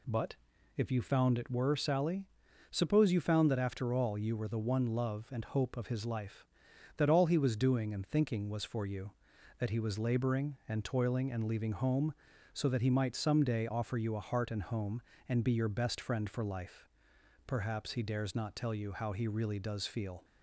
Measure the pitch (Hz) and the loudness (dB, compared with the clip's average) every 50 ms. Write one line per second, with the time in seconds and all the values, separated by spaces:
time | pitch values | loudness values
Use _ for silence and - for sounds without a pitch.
0 | _ 127 110 113 160 - - _ _ _ _ _ _ _ _ - 127 - 131 123 | _ -2 -2 -2 -2 -2 -8 _ _ _ _ _ _ _ _ -4 -2 0 0 -2
1 | 110 - 135 131 131 127 123 120 117 - 127 120 127 139 147 139 - - 139 135 | 0 2 2 4 4 4 2 2 -2 -4 -2 0 2 2 0 0 0 0 0 0
2 | 139 160 185 196 190 _ _ _ _ _ _ - - _ - - 175 143 202 208 | 0 0 -2 -4 -8 _ _ _ _ _ _ -20 -20 _ 0 0 2 6 6 6
3 | 220 185 180 175 - - 165 160 160 151 135 127 127 127 - - 127 120 123 127 | 6 8 4 2 4 4 6 6 6 6 6 4 0 -2 -2 -2 -2 0 2 2
4 | 127 110 104 104 107 110 113 107 110 104 117 113 107 117 127 131 127 117 113 120 | 2 0 0 -2 -2 -2 -2 -2 -2 -2 -2 -2 0 0 2 2 2 2 0 0
5 | 120 113 107 107 110 - 123 117 - - - 139 131 123 - 123 107 - 123 107 | -2 -2 -4 -6 -8 -8 -8 -8 -8 -2 0 0 0 0 -4 -10 -6 -4 -6 -4
6 | 107 120 113 110 104 98 - - - _ _ _ _ - - - - - - - | -4 -4 -4 -4 -6 -8 -14 -18 -20 _ _ _ _ -20 -20 -20 -20 -20 -2 0
7 | 151 139 156 175 180 156 175 160 139 127 110 104 127 131 131 117 110 107 104 98 | 4 6 6 6 6 6 4 4 4 2 2 2 2 2 2 2 0 -2 -4 -6
8 | 98 _ - 156 156 - - 104 104 104 104 107 - - - 113 101 98 98 95 | -6 _ 0 0 0 0 -2 -4 -4 -4 -4 -6 -6 -6 -4 -4 -4 -4 -4 -6
9 | 95 101 - _ _ _ _ - - - - _ 123 110 107 117 110 110 98 107 | -8 -10 -12 _ _ _ _ -20 -20 -20 -8 _ -4 -2 -2 -2 -2 -2 -2 -2
10 | 110 117 123 127 127 131 131 135 139 147 139 - _ - 113 110 - - - 127 | 0 0 2 2 2 2 0 0 -2 -4 -6 -10 _ -4 -4 -4 -4 -2 0 0
11 | 123 123 127 127 131 135 123 113 110 110 113 107 110 110 107 92 131 131 127 135 | 2 2 2 0 -2 -2 -2 -2 0 0 0 0 -2 -2 -2 0 0 0 2 2
12 | 147 156 143 _ - - - - - - _ - - 139 123 131 117 131 127 135 | 0 -2 -4 _ -20 -20 -20 -20 -20 -18 _ -2 0 0 2 2 2 4 4 4
13 | 135 127 - - - 156 147 151 143 123 117 113 113 113 110 120 117 - - 117 | 2 0 -2 -2 0 4 4 4 4 2 0 0 -2 -2 -2 -4 -4 -2 -2 -2
14 | 110 113 110 104 - - - 123 120 - 113 107 92 - 117 110 104 101 107 123 | -2 -2 -4 -4 -4 -2 -2 -2 -2 -2 -4 -6 -4 -4 -4 -4 -2 -4 -4 -6
15 | - - - - - - 127 120 107 131 120 113 113 107 101 120 120 120 - - | -10 -14 -20 -20 -6 -2 0 2 2 2 2 2 2 0 0 0 -2 -2 -2 -6
16 | - - 120 110 107 98 - - 110 101 95 92 90 - - - - _ _ _ | -4 -2 -2 -2 -2 -4 -4 -4 -4 -4 -4 -6 -8 -10 -14 -20 -20 _ _ _
17 | _ _ _ - _ _ _ _ _ - 135 120 95 113 110 107 - - - 123 | _ _ _ -20 _ _ _ _ _ -6 -4 -2 -2 -2 -4 -4 -6 -6 -6 -4
18 | 110 98 107 107 107 98 - 117 110 104 - - - 117 110 104 104 101 95 - | -4 -2 -2 -2 -2 -2 -4 -4 -4 -4 -6 -6 -6 -4 -4 -4 -4 -6 -6 -4
19 | 113 107 101 104 117 110 104 110 113 107 104 101 95 110 104 101 - - - 120 | -4 -4 -2 -2 -2 -2 0 0 -2 -2 -2 -4 -4 -4 -4 -4 -6 -6 -4 -6
20 | 101 95 90 - _ _ _ _ | -6 -6 -8 -12 _ _ _ _